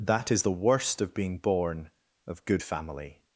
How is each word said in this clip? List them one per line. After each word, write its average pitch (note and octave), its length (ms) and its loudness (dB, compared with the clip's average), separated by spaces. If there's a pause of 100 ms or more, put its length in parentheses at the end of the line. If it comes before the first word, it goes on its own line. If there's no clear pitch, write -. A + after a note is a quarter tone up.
"That A2 280 2
is G#2+ 140 2
the G2 100 2
worst A2 480 2
of F#2+ 120 -2
being F#2 260 -2
born F2 520 0 (340)
of - 200 -12
good F#2+ 180 2
family. D2 640 -8 (120)